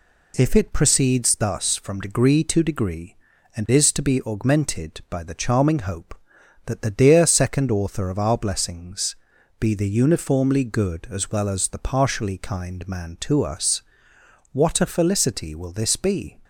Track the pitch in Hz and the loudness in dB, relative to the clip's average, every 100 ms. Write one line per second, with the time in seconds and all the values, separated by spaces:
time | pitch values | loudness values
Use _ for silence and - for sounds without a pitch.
0 | _ _ _ - 127 214 202 - 156 - | _ _ _ 0 4 4 4 2 4 4
1 | 131 127 117 - 104 87 - - - 98 | 2 2 0 0 -2 -2 -4 -4 -6 -8
2 | 101 120 127 151 160 165 160 147 104 82 | -4 2 4 4 2 2 0 -2 -4 -4
3 | 90 _ _ _ _ - 107 135 147 - | -12 _ _ _ _ -6 2 4 4 2
4 | 143 131 - 104 127 151 143 - 160 - | 0 0 -2 -2 2 2 0 -6 -10 -14
5 | - 87 80 85 - 123 143 156 95 87 | -10 -10 -10 -6 0 2 2 0 -4 -8
6 | - - _ _ _ _ - 117 - 101 | -12 -20 _ _ _ _ -10 -6 -6 4
7 | 135 165 160 - 135 - 131 104 98 - | 8 8 6 2 0 0 0 0 -2 -4
8 | 92 95 107 117 104 87 - 87 87 98 | -4 -2 0 0 -2 -4 -6 -8 -14 -8
9 | - - _ _ _ _ 113 101 101 107 | -8 -8 _ _ _ _ -2 0 -2 2
10 | 135 170 - 135 135 139 123 110 98 82 | 4 2 2 0 2 0 0 -2 -2 -4
11 | - 98 - 107 101 95 - 101 - 131 | -10 -8 -4 -2 -2 -2 -6 -6 -4 0
12 | 135 - 101 95 - 95 90 90 92 92 | 0 -2 -6 -6 -8 -8 -8 -10 -8 -8
13 | 85 82 - 143 85 69 - - _ _ | -10 -12 -2 0 0 -4 -4 -4 _ _
14 | _ _ _ _ _ 127 160 - 175 - | _ _ _ _ _ 0 0 2 -2 0
15 | 170 196 131 - 80 80 87 90 110 - | 0 0 -2 -4 -12 -10 -10 -4 -4 -2
16 | 190 190 85 - | -2 -4 -8 -16